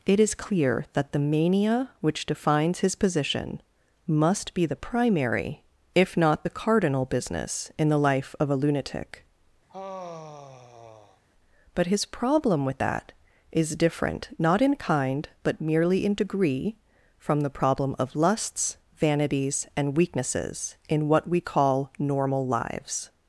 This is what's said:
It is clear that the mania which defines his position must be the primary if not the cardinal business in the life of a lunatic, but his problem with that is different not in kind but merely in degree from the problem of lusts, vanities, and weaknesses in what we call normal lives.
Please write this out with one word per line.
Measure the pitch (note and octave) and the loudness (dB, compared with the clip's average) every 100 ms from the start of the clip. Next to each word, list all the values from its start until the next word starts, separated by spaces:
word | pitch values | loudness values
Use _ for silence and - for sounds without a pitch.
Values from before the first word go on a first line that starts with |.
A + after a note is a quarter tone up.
It | - G3+ | 2 4
is | G#3+ | 4
clear | - - F#3+ C3+ - D3 | 0 -4 0 2 0 -2
that | - C#3+ | -4 -2
the | D3 | -2
mania | C#3+ D3+ E3 F#3+ G#3+ A#3 C4 _ | 0 2 2 2 2 0 -4 _
which | D#3 D#3 | -2 -2
defines | - D3+ - D3 D#3+ F3 | -6 -2 2 2 2 0
his | F#3+ | -2
position | - G3 E3 C#3 - - - _ _ _ _ - | 0 0 0 -2 -4 -6 -12 _ _ _ _ -2
must | D3+ D#3 G3+ - | 2 2 0 -4
be | - | -2
the | D#3+ | -2
primary | - - A#3+ A#3+ F3 B2 A2 - D3 _ _ _ | -4 -6 0 2 2 0 -2 -4 -10 _ _ _
if | F3 F#3 - | 2 2 4
not | D#3+ D3+ | 2 2
the | E3+ | -4
cardinal | - - A3 E3+ C3+ | -6 2 2 2 0
business | C3 B2+ - E2+ - - - - | 0 -2 -2 -6 -6 -8 -10 0
in | D3+ | 2
the | D3+ | 4
life | C#3+ C3+ - - | 2 0 -4 -8
of | C#3+ | -4
a | C#3 | 0
lunatic, | D3 C#3+ - - - - _ _ _ _ _ F#3+ G3 F#3+ F3 E3 D#3 D3 C#3 B2+ B2 A#2+ A2+ A2 G#2 _ _ _ _ _ _ | 0 0 -4 -10 -12 -18 _ _ _ _ _ -14 -12 -12 -12 -14 -16 -18 -20 -20 -20 -20 -20 -20 -20 _ _ _ _ _ _
but | - F3 | -2 0
his | G3+ - | 0 -2
problem | - B3 D#4 C4 D#3 | -4 0 2 4 2
with | C3+ C3+ | 0 -2
that | G#2 - - _ _ _ _ | -2 -2 -8 _ _ _ _
is | E3 D#3+ D3+ | -2 -2 2
different | E3 - - - - - | 2 2 -4 -4 -10 0
not | E3 F3 | 2 4
in | C4+ C#4+ | 2 0
kind | - D3+ C3 C3+ - _ | 0 0 0 -2 -6 _
but | D#3+ - | -4 -2
merely | D#3 D#3 E3+ F#3+ | 0 2 2 2
in | G3+ | 0
degree | G3+ G3 G3 F3 C3 E3+ - _ _ _ _ | -2 -2 0 0 0 -4 -6 _ _ _ _
from | - D3 | -2 0
the | C#3+ | 0
problem | - C3+ C3+ C#3 - | 0 0 2 -2 -2
of | C3 D3 | -4 2
lusts, | E3+ G#3+ - - - - _ - | 2 2 -4 -6 -8 -8 _ -2
vanities, | D#3 D3 D3 C#3 C3+ - - - | 0 2 0 0 -2 -4 -6 -4
and | C#3+ C#3+ | 0 2
weaknesses | F3 - B2+ F#2+ A#1+ - - - - | 0 0 -4 -4 -6 -8 -12 -12 -2
in | D3+ D3+ | 0 2
what | D#3 - | 2 2
we | F3 | -4
call | - D#3 C#3 C3+ C#3 - | 0 2 2 2 -2 -4
normal | C#3+ C#3 C3+ C3+ C3 | -2 0 0 0 0
lives. | A#2 - - - - - _ | -2 -2 -8 -8 -12 -12 _